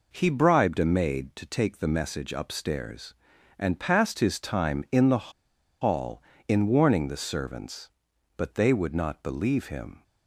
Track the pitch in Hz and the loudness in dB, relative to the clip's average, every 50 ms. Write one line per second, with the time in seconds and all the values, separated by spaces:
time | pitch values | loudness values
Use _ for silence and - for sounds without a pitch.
0 | _ _ - - 185 180 143 123 151 170 170 151 110 90 80 - 82 82 87 92 | _ _ -4 0 0 0 2 4 4 6 6 6 4 4 2 2 2 4 4 4
1 | 87 76 67 67 67 67 _ - - - - - 113 98 - - - 78 78 80 | 2 2 0 -2 -6 -8 _ -16 -14 -8 -2 0 0 0 -2 -4 -2 0 0 0
2 | 76 - - 78 69 - - 67 76 - - - - 90 78 67 58 55 55 57 | -2 -4 -6 -8 -8 -6 -8 -8 -8 -8 -10 -8 -6 -4 -4 -4 -6 -10 -12 -14
3 | - - _ _ _ _ _ _ _ _ _ - 98 92 87 - - - 175 202 | -16 -20 _ _ _ _ _ _ _ _ _ -4 -2 -2 -2 -2 0 2 2 2
4 | 226 - - - 120 98 - - - - - 98 82 78 71 71 71 _ - 127 | 2 0 0 0 0 0 0 -2 -8 -4 -2 0 0 0 -2 -4 -4 _ 2 4
5 | 127 135 131 107 - - - _ _ _ _ _ _ _ _ _ - 113 87 71 | 4 4 4 2 -2 -10 -20 _ _ _ _ _ _ _ _ _ 0 0 0 0
6 | 62 60 57 - _ _ _ _ _ - 107 104 104 104 120 139 160 151 113 85 | -4 -8 -12 -14 _ _ _ _ _ 0 2 2 2 4 4 4 4 4 4 2
7 | 73 69 71 - - - - 76 67 62 62 58 52 50 - - - _ _ _ | 0 -2 -6 -8 -8 -6 -4 -6 -6 -6 -8 -12 -12 -12 -14 -16 -18 _ _ _
8 | _ _ _ _ _ _ _ - 87 - _ - 104 123 135 104 87 76 73 85 | _ _ _ _ _ _ _ -8 -8 -4 _ 2 2 2 2 2 0 -2 -2 -2
9 | 82 78 71 _ - 73 67 71 90 123 143 131 - - 76 65 57 50 50 - | -2 -2 -6 _ -8 -8 -4 -2 -2 -2 -2 -2 -4 -6 -10 -10 -10 -12 -16 -20
10 | _ _ _ _ _ | _ _ _ _ _